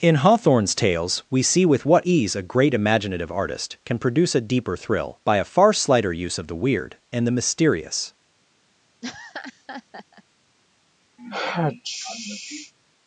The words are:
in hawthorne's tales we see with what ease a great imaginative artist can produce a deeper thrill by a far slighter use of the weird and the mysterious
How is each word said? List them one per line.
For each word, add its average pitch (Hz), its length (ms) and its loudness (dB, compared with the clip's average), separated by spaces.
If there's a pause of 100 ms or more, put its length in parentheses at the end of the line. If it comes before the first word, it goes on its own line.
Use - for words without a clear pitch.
in 165 140 4
hawthorne's 143 580 4
tales 87 560 0
we 131 140 0
see 180 200 2
with 151 220 4
what 170 240 4
ease 147 300 2
a 98 80 -6
great 131 280 2
imaginative 104 600 0
artist 87 520 -6
can 120 140 -4
produce 139 380 0
a 127 60 2
deeper 110 360 -2
thrill 78 460 -4
by 107 140 2
a 92 80 0
far 202 280 4
slighter 117 400 2
use 85 240 -6
of 85 120 -10
the 85 60 -8
weird 90 420 -2 (160)
and 120 120 -2
the 117 60 0
mysterious 120 840 -2 (4000)